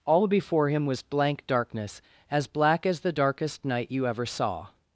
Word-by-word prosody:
All 165 Hz, +8 st, +5 dB
before 170 Hz, -7 st, +2 dB
him 150 Hz, 0 st, +1 dB
was 130 Hz, -4 st, -2 dB
blank 145 Hz, 0 st, 0 dB
darkness, 120 Hz, -5 st, -2 dB, 0.3 s
as 145 Hz, -2 st, 0 dB
black 155 Hz, +5 st, +3 dB
as 180 Hz, -6 st, 0 dB
the 180 Hz, -, 0 dB
darkest 145 Hz, 0 st, -1 dB
night 120 Hz, -3 st, -2 dB
you 130 Hz, -1 st, -1 dB
ever 120 Hz, 0 st, -2 dB
saw. -, -, -3 dB
145 Hz, 180 wpm, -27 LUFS, 130-155 Hz, 0.3 s, All